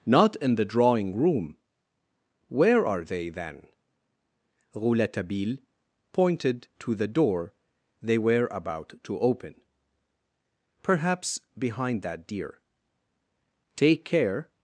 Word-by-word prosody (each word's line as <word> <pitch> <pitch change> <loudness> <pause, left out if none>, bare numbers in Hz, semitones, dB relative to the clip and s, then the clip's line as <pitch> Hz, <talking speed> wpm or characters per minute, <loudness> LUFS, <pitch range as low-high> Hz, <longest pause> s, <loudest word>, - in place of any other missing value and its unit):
"Not 215 +1 +6
in 130 -4 +2
the 110 -1 +1
drawing 110 -3 +3
room! 105 - +1 0.9
Where 220 - +5
are 90 -4 -2
they, 85 +1 -6
then?" 80 -4 -11 1.1
Rouletabille 110 -1 -1 0.5
pointed 165 -10 +1
to 115 - -3
the 105 0 -2
door 100 - 0 0.5
they 115 +1 +1
were 115 +2 +3
about 85 -5 -8
to - - -6
open. 125 0 -1 1.2
"Perhaps 180 -1 0 0.2
behind 125 -3 -3
that 85 -1 -8
deer. 100 -1 -9 1.2
Take 155 +2 +4
care!" 165 -2 0
115 Hz, 105 wpm, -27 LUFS, 95-150 Hz, 1.2 s, Not